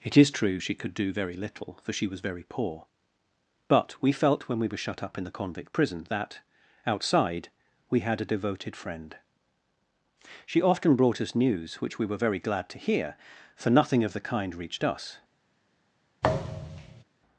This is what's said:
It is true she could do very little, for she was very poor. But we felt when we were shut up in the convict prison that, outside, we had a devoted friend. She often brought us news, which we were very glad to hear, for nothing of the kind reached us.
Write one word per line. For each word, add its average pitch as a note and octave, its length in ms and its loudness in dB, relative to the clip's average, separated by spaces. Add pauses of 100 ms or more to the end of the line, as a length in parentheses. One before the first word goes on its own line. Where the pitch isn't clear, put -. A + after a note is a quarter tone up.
It A#2+ 140 4
is C#3+ 140 10
true F#2+ 280 -2
she G2+ 160 -4
could G2+ 180 -10
do G2 200 -2
very F#2 220 -4
little, - 460 -10
for A2 120 -6
she G#2+ 140 -2
was F#2 140 -8
very F2+ 260 -8
poor. E2+ 380 -6 (800)
But - 340 2
we C3+ 120 4
felt - 360 2
when A#2 100 -2
we A2 100 0
were G2+ 80 -4
shut - 260 -8
up - 160 -10
in F#2 60 -6
the F2+ 60 -8
convict F2 420 -8
prison F2+ 360 0
that, G#2 320 -6 (460)
outside, G2+ 640 0 (420)
we B2 100 4
had G#2+ 200 -2
a A2+ 120 -4
devoted G2+ 440 -4
friend. E2 400 -12 (1300)
She D#3+ 160 4
often F3 320 6
brought A#2+ 260 6
us G#2 140 -4
news, A2 420 0
which - 220 -6
we A2+ 80 0
were G2+ 100 -2
very G#2 220 0
glad G2+ 320 -2
to - 80 -16
hear, G#2 380 -2 (400)
for - 140 0
nothing B2+ 340 4
of G2 80 -2
the G#2+ 80 -6
kind G2 340 -4
reached F2 300 -8
us. - 340 -6 (2250)